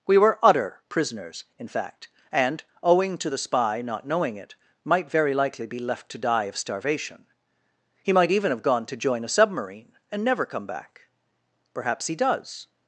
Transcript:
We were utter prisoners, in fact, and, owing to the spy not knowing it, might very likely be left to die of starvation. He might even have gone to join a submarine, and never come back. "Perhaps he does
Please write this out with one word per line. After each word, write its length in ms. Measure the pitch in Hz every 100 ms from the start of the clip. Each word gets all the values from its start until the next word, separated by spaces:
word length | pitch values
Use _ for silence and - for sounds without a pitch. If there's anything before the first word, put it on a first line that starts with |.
| -
We 100 | 196
were 220 | 214 214
utter 380 | 226 151 98 - _
prisoners, 560 | 165 151 113 85 - - _
in 80 | 117
fact, 400 | 120 92 _ - _ _
and, 320 | 156 127 156 _ _
owing 360 | 175 180 190 175
to 100 | 160
the 120 | 135
spy 420 | - 131 113 110
not 260 | 123 110 135
knowing 300 | 165 147 104
it, 180 | 92 - _ _
might 260 | 151 180 151
very 240 | 160 151
likely 320 | 135 139 131 113
be 120 | 123
left 300 | 120 120 -
to 80 | 117
die 260 | 120 117
of 120 | 101 -
starvation. 680 | - 98 135 151 - - _ _ _ _ _ _ _ _
He 100 | -
might 180 | 185 175
even 200 | 202 196
have 120 | 120
gone 240 | 143 123 110
to 100 | 120
join 280 | 135 120
a 40 | 113
submarine, 640 | - 214 170 98 101 117 _ _
and 120 | 208
never 240 | 233 233 139
come 200 | 113 98
back. 420 | 87 - - _ _ _ _ _ _ _
"Perhaps 320 | - 120 113 -
he 80 |
does 540 | 160 262 160 - - - _